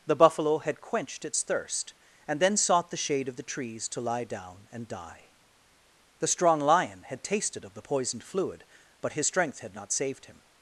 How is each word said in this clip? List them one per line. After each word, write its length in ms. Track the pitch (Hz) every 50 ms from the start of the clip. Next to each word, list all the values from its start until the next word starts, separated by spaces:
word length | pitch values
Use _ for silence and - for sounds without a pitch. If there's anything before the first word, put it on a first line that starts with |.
| _
The 100 | - 151
buffalo 440 | 127 165 156 - - 156 151 151 156
had 220 | - 156 143 -
quenched 440 | - - - 220 147 - - - -
its 180 | 151 - - -
thirst 500 | - 185 113 78 - - - - - - _ _ _ _ _ -
and 120 | - 151 147
then 180 | 180 190 208
sought 320 | 196 - - 185 175 170 -
the 80 | -
shade 300 | 160 - - 147 139 135
of 80 | 131 123
the 80 | 127 131
trees 440 | - - 156 127 113 113 110 - -
to 120 | - 139
lie 220 | 120 117 117 123 120
down 440 | 107 117 101 92 90 90 95 104 -
and 160 | - 117 117
die. 420 | - 117 95 85 82 80 - - - _ _ _ _ _ _ _ _ _ _ _ _ _ _ _ _ _ _
The 80 | 160
strong 320 | 156 - - 185 170 160 151
lion 440 | 143 143 160 180 165 110 98 92 -
had 200 | - 135 123 -
tasted 420 | - 196 214 - - - - -
of 80 | 101 -
the 80 | 110
poisoned 420 | - - 147 135 127 - - 113 -
fluid, 420 | - - 190 175 120 85 82 - _ - - - _ _ _
but 140 | - 123 -
his 140 | 151 139
strength 360 | - - 185 175 143 - -
had 140 | - 107 92
not 180 | 104 101 -
saved 340 | - - 143 135 131 - -
him. 160 | - - 71 _ _ _ _